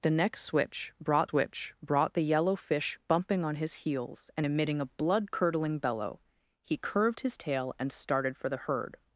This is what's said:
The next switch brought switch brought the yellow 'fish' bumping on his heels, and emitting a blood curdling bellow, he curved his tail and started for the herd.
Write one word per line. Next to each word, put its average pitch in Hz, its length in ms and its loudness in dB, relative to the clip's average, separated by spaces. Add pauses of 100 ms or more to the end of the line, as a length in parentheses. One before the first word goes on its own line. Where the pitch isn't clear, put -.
The 165 80 2
next 160 360 0
switch - 540 -2
brought 151 300 2
switch - 560 -2
brought 147 320 2
the 156 180 0
yellow 165 280 4
'fish' - 500 -2
bumping 180 380 2
on 151 100 -2
his 156 300 -6
heels, 135 500 -4
and 151 100 0
emitting 147 380 2
a 135 40 0
blood 190 440 0
curdling 156 480 0
bellow, 113 440 -2 (420)
he - 140 -2
curved 226 420 0
his - 180 -4
tail 131 400 -2
and 135 140 -2
started 135 440 -2
for - 140 -4
the - 160 -4
herd. 123 320 -4 (180)